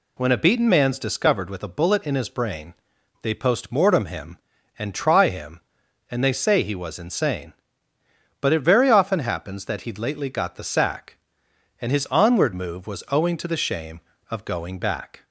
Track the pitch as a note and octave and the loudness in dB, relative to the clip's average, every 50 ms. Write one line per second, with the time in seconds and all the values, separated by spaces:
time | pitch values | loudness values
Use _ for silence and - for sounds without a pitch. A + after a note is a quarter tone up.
0 | _ _ _ - B2+ B2+ B2+ A2 - F3 A#3 A3+ A#3 A#3 G3 D3+ C#3 C3+ B2+ - | _ _ _ -2 2 2 2 4 4 2 4 4 4 4 6 6 4 4 2 -2
1 | - - - - - D#3+ C3+ G2 F#2 F2 G2 F2+ - F#2 F2+ - D#3 F#3 G#3 G3 | -4 -6 -4 2 2 2 2 2 -2 -6 -6 -8 -8 -8 -2 0 2 2 2 0
2 | - D3+ C#3 C3+ A#2+ - _ C3 A#2+ G#2+ E2+ D2+ D#2 E2 - _ _ _ _ _ | 0 -2 -2 -2 -2 -4 _ -4 -2 -2 -4 -8 -10 -14 -18 _ _ _ _ _
3 | _ _ _ _ - A2+ A2 - - B2+ A#2+ - - - A#2+ C3 F3 G3+ G3 C#3+ | _ _ _ _ -4 -4 -4 0 0 0 0 0 -4 -4 -2 2 2 4 4 2
4 | G#2 D#2+ F2 D#2+ C#2+ D2+ F2 _ _ _ _ _ _ _ _ - G#2+ G#2 F#2+ - | 0 -2 -8 -10 -10 -12 -16 _ _ _ _ _ _ _ _ -8 -6 -6 -6 -2
5 | - D#3+ D#3+ F#3+ G3 C3+ F2+ F2 D2+ D2 D#2+ - _ _ _ _ _ _ _ _ | 2 4 4 4 4 2 0 -4 -10 -12 -16 -18 _ _ _ _ _ _ _ _
6 | _ _ B2 A#2+ C3 C3+ B2+ - - G#3+ G#3 F3 G2+ G2 G#2 F2+ F2+ E2 E2 - | _ _ -4 0 0 0 0 0 0 2 2 2 2 -2 -4 -4 -6 -6 -8 -8
7 | E2+ F2 - - D#3 D3 A2+ D2+ C#2+ E2 _ _ _ _ _ _ _ _ _ _ | -10 -10 -6 -2 -2 -2 -2 -4 -8 -14 _ _ _ _ _ _ _ _ _ _
8 | _ _ _ _ _ _ _ _ - C#3 D#3 D#3 B2+ D#3+ F#3+ A#3 C4+ C#4 A#3 G3+ | _ _ _ _ _ _ _ _ 0 0 0 2 4 4 4 6 6 6 6 4
9 | F3 - F#3+ E3+ B2 A#2+ F2+ E2+ _ F2+ F#2+ G2 - - A2 G#2 - A#2+ G2+ G2 | 4 2 -2 -2 0 -2 -4 -4 _ -8 -10 -8 -6 -6 -6 -6 -6 -8 -6 -4
10 | A2 C3 D3+ D3+ C#3+ C3+ C3 A#2 F#2+ F2 _ - - - - D#3+ C3+ F2+ C#2 - | -4 -4 -4 -4 -6 -6 -4 -4 -4 -4 _ -10 -10 -2 0 0 0 0 -2 -8
11 | _ - - _ _ _ _ _ _ _ _ _ _ _ _ _ B2 A#2 C3+ C#3+ | _ -20 -20 _ _ _ _ _ _ _ _ _ _ _ _ _ -2 0 0 0
12 | C#3 - B2+ D3+ G3 A#3+ B3 A3 D#3 A#2+ F#2 F2+ F#2 F2 E2+ F#2 F#2+ A2 G2+ - | 0 0 4 4 6 6 6 4 4 2 2 -2 -4 -4 -6 -6 -8 -8 -10 -10
13 | - - C#3 D3+ E3 F3 F3 E3 - D#3+ E3 - - - G#2 E2+ D#2+ D#2+ D#2+ E2+ | -6 -2 0 0 2 0 -2 -4 -4 -4 -4 -4 -2 -4 -4 -6 -6 -10 -12 -14
14 | _ _ _ _ _ _ A2+ G#2+ - - F#2+ E2+ E2+ F2+ F#2 F2+ A#2+ G#2 E2+ C2+ | _ _ _ _ _ _ -8 -8 -4 -4 -4 -4 -4 -6 -6 -4 -2 -2 -2 -4
15 | - - - - _ _ | -8 -14 -20 -20 _ _